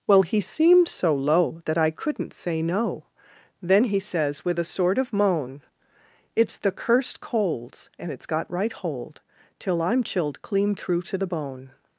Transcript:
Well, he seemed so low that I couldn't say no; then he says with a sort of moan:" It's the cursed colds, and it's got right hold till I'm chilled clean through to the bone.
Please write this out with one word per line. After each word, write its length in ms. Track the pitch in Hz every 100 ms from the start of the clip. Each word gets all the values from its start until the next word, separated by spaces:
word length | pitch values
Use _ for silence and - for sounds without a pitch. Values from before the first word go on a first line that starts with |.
| -
Well, 160 | 196
he 180 | 185 214
seemed 460 | - - 330 359 339
so 260 | - 175
low 480 | 143 139 165 165 165
that 120 | - 160
I 140 | 160
couldn't 420 | 160 302 - 76
say 280 | - - 160
no; 420 | 165 185 226 - _ _ _ - _ _
then 240 | 175 190
he 140 | 233 196
says 440 | - 170 147 147
with 140 | 175 165
a 60 |
sort 340 | 165 - 180 202
of 160 | 262
moan:" 480 | 202 202 170 131 139 _ _ _ _ _ _ _
It's 220 | - 226 -
the 140 | 202
cursed 500 | 185 - 247 247 -
colds, 680 | - 226 196 127 120 - - -
and 140 | 175
it's 140 | 131 -
got 240 | 156 -
right 220 | 175 220
hold 480 | - 175 135 120 - _ _ _ _
till 220 | - 175
I'm 220 | 165 254
chilled 380 | 233 190 151 143
clean 340 | - 196 202 202
through 260 | - 175
to 140 | 180 185
the 100 | 185
bone. 440 | 165 143 131 131 _ _